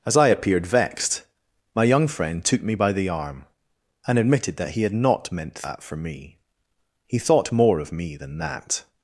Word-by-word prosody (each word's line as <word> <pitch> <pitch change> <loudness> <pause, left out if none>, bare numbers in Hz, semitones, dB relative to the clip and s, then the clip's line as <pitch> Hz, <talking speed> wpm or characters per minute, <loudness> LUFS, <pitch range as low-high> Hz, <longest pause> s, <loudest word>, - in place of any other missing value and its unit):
As - - +3
I 150 - +8
appeared 90 -3 +2
vexed, 90 - +1 0.5
my 115 - +3
young 135 +6 +5
friend 85 - -4
took 130 +4 +2
me 110 - -2
by 100 -2 +2
the 95 -1 -2
arm 75 -5 -7 0.6
and 125 -1 +2
admitted 130 +5 +2
that - - -5
he 110 - -2
had 105 0 0
not 125 -1 +1
meant 80 -3 -8
that - - -10
for 75 - -11
me; 75 -4 -11 0.7
he 120 - -2
thought 155 -1 +3
more 115 -8 +4
of 75 - -9
me 85 -2 -7
than 70 +2 -13
that. 80 -3 -4
100 Hz, 195 wpm, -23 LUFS, 80-120 Hz, 0.7 s, I